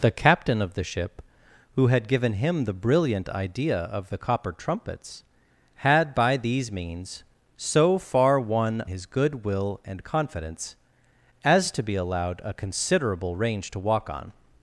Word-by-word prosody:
The 115 - +5
captain 145 -8 +4
of 90 - -6
the - - -4
ship, - - -6 0.5
who 130 -1 +5
had 125 -3 +3
given 125 -3 +2
him 145 - 0
the 105 - -3
brilliant 115 - +1
idea 95 - -2
of 100 +3 -7
the - - -6
copper - - -2
trumpets, - - -7 0.5
had 150 0 +4
by 125 +3 +4
these 120 -1 -2
means, 90 -1 -9 0.3
so 155 - +4
far 135 -4 +4
won 110 -1 -1
his 90 0 -9
good 135 +3 -1
will 100 -1 -3
and 95 -1 -12
confidence, 85 - -5 0.7
as 180 +4 +5
to - - -3
be 105 -3 -4
allowed 90 -1 -3
a 105 - -5
considerable 95 - -1
range 110 -2 -3
to 95 - -8
walk 110 +2 0
on. - - -9
110 Hz, 155 wpm, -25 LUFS, 95-135 Hz, 0.7 s, The